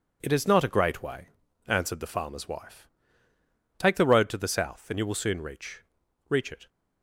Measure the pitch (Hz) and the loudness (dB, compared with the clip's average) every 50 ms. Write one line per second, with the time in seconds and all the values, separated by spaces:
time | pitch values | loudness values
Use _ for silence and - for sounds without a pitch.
0 | _ _ _ _ - 139 147 139 - 196 202 185 147 107 - 104 90 85 80 - | _ _ _ _ -4 -2 -2 0 2 4 4 4 4 4 2 2 2 2 0 -4
1 | - - 64 - - _ _ _ _ _ _ _ _ - 110 95 87 - 90 80 | -12 -12 -12 -14 -16 _ _ _ _ _ _ _ _ 0 0 0 0 -2 -6 -8
2 | 80 - - 87 80 73 71 73 - - 80 - - - - - - _ _ _ | -8 -6 -6 -6 -6 -6 -10 -12 -10 -10 -10 -10 -12 -18 -20 -20 -20 _ _ _
3 | _ _ _ _ _ _ _ _ _ _ _ _ _ _ _ _ - 190 190 - | _ _ _ _ _ _ _ _ _ _ _ _ _ _ _ _ 2 2 4 4
4 | 175 131 123 113 107 - - 98 95 92 - - 87 67 - - - - 101 98 | 6 8 8 6 6 4 -2 -6 -4 -4 -2 -2 -4 -4 -8 -18 -10 -8 -4 -4
5 | 107 104 104 - - 110 95 85 76 73 69 - - - - - _ _ _ _ | -4 -4 -4 -4 -2 -2 -4 -4 -6 -12 -12 -14 -14 -16 -16 -18 _ _ _ _
6 | _ _ _ _ _ _ 147 135 - - - _ - _ _ _ _ _ _ _ | _ _ _ _ _ _ -2 -2 -2 -4 -16 _ -20 _ _ _ _ _ _ _